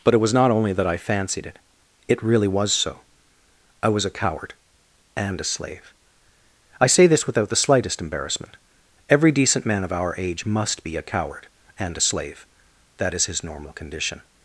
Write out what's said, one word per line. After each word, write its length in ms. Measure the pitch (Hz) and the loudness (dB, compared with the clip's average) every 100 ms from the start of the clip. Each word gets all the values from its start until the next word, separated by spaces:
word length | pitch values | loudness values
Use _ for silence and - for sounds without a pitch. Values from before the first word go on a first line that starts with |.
But 100 | - | 4
it 60 | 117 | 4
was 140 | 110 | 4
not 180 | 127 127 | 4 4
only 220 | 110 107 | 4 2
that 140 | 92 90 | 0 0
I 100 | 87 | -2
fancied 480 | - 104 92 - | -2 -4 -2 -6
it, 140 | - - _ _ _ _ - | -8 -16 _ _ _ _ -2
it 160 | 123 | 0
really 240 | 110 113 101 | 2 2 2
was 260 | 95 101 | 0 0
so. 280 | - - - _ _ _ _ _ _ _ _ | -2 -4 -8 _ _ _ _ _ _ _ _
I 60 | 113 | 0
was 160 | 104 | 0
a 40 | 98 | -2
coward 440 | - 101 78 - - _ _ _ _ _ - | -4 -4 -4 -12 -18 _ _ _ _ _ -6
and 240 | 101 92 | -6 -4
a 40 | |
slave. 500 | - - 78 92 - _ _ _ _ _ _ _ _ - | -6 -8 -10 -12 -20 _ _ _ _ _ _ _ _ 0
I 60 | 131 | 2
say 200 | - 180 | 6 6
this 200 | 156 - | 6 2
without 220 | 123 104 | -2 0
the 80 | 92 | -2
slightest 440 | - 135 92 - | 4 4 2 -6
embarrassment. 560 | 82 78 73 - - - _ _ _ _ - | -6 -8 -6 -8 -10 -20 _ _ _ _ 0
Every 220 | 147 160 | 4 6
decent 360 | 143 131 131 113 | 4 2 0 0
man 160 | 104 | -2
of 80 | 90 | -2
our 240 | 87 90 85 | -2 -4 -2
age 300 | 92 85 107 | -6 -4 -2
must 380 | 107 104 - | -2 -2 -6
be 140 | 82 80 | -6 -8
a 60 | |
coward 460 | - 98 73 - - _ _ - | -4 -4 -4 -10 -20 _ _ -8
and 180 | 92 78 | -8 -2
a 60 | |
slave. 440 | - 90 73 - - _ _ _ _ - | -2 -2 -8 -14 -20 _ _ _ _ -4
That 160 | 92 | -4
is 120 | 87 - | -2 -4
his 180 | 90 | -4
normal 280 | 85 76 73 | -8 -12 -14
condition. 500 | - 78 78 - 71 - _ | -14 -12 -8 -8 -8 -18 _